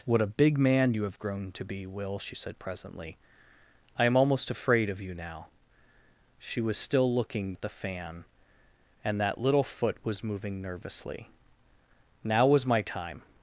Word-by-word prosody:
'What 115 -2 +3
a 110 - +2
big 145 +8 +4
man 130 -2 +5
you 110 -1 -2
have 100 -3 -6
grown 100 -2 -6
to - - -8
be 95 0 -8
Will,' 100 +1 -7
she - - -8
said - - -6
presently. - - -10 0.8
'I 120 - +5
am 120 +2 +5
almost 135 0 +4
afraid 115 -5 +2
of 100 0 -6
you 95 -2 -8
now. 85 -1 -11 0.9
She - - -5
was 110 -2 0
still 130 -3 +4
looking 110 -5 -2
at 90 - -13
the 105 - -5
fan 90 -5 -9 0.8
and 105 -1 -1
that 100 +2 -1
little 140 +2 +4
foot - - -3
was 110 -2 -4
moving 100 -2 -6
nervously. 90 -2 -5 1.0
Now 110 +3 +5
was 140 -2 +6
my 115 -3 +3
time. - - -7
105 Hz, 170 wpm, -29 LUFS, 95-125 Hz, 1.0 s, was